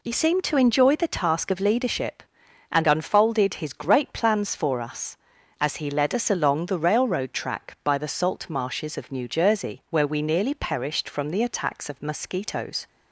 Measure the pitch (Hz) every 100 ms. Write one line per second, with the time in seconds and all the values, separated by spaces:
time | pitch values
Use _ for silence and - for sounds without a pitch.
0 | 240 233 320 370 - 285 254 269 262 302
1 | 330 - 175 160 - 180 202 233 - -
2 | 120 - - _ _ _ _ 165 160 151
3 | - 208 220 220 196 - 147 - 156 240
4 | - - 226 208 208 - 147 123 120 -
5 | - - _ _ _ _ 151 - 147 147
6 | 147 233 - 185 147 147 175 180 165 226
7 | 262 156 131 - 131 113 - - - 143
8 | 147 - 180 - - 147 127 - 156 -
9 | - 131 123 160 185 214 113 - _ 160
10 | 147 151 151 165 233 294 - 135 135 -
11 | - - 147 180 233 - 131 - - 139
12 | 147 151 - 185 214 127 117 - - _
13 | _